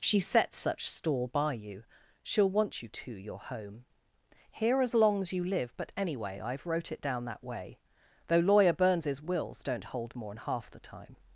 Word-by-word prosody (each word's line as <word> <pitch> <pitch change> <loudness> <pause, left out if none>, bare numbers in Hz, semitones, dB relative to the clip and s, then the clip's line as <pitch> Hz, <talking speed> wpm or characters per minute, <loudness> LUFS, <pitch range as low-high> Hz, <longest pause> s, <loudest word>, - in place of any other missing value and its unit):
She 205 - +5
sets 185 - +6
such - - +2
store 130 -6 0
by 145 +3 0
you, 105 -3 -10 0.4
she'll 200 -2 +3
want 210 +2 0
you 115 - -12
to 120 +3 -7
your 100 0 -10
home 110 +3 -10 0.8
here 250 +4 +3
as 250 -2 +2
long's 205 -5 +4
you 180 -1 -1
live, 180 -10 -2
but - - -7
anyway 125 - -4
I've 130 +6 -6
wrote 165 -1 -2
it 155 - -7
down 125 -4 -3
that 120 -2 -9
way; - - -9 0.5
though 170 0 +5
Lawyer 195 0 +6
Burns's 170 -7 +2
wills 175 +1 -4
don't 125 -4 -4
hold 120 -1 -7
more'n 105 -3 -9
half 115 -1 -5
the - - -19
time. - - -16
150 Hz, 185 wpm, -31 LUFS, 120-185 Hz, 0.8 s, sets